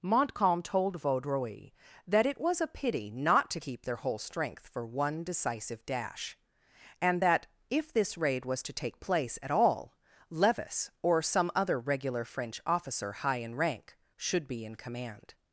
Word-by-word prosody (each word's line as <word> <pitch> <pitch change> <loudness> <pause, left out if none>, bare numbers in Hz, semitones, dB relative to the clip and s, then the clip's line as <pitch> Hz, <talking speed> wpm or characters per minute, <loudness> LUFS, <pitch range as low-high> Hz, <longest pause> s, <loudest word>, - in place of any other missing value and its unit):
Montcalm 195 -4 +4
told 190 0 +1
Vaudreuil 135 -5 -2 0.4
that 215 +5 +6
it 280 +1 -1
was 345 +1 +2
a 325 - +1
pity 230 - -3
not 140 +9 +4
to 170 - -1
keep 140 -7 -8
their 120 -1 -3
whole 110 - -3
strength - - -5
for 120 -1 -6
one 145 +7 -2
decisive 115 -9 -3
dash, - - -5 0.6
and 180 0 +3
that, 175 -3 +5 0.2
if 310 +4 0
this 210 -6 +1
raid 135 -5 +1
was 130 0 -1
to - - -7
take - - -5
place - - 0
at - - -5
all, - - +4 0.3
Levis 200 +8 +2
or 170 -1 +4
some 175 +1 +3
other 190 -8 +2
regular 130 -2 -1
French 120 -1 -6
officer 130 -12 -1
high 135 +2 0
in 115 0 -7
rank 155 -6 -2 0.2
should 175 -5 0
be 115 -4 -7
in 110 +1 -11
command. 120 -1 -10
145 Hz, 165 wpm, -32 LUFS, 120-180 Hz, 0.6 s, that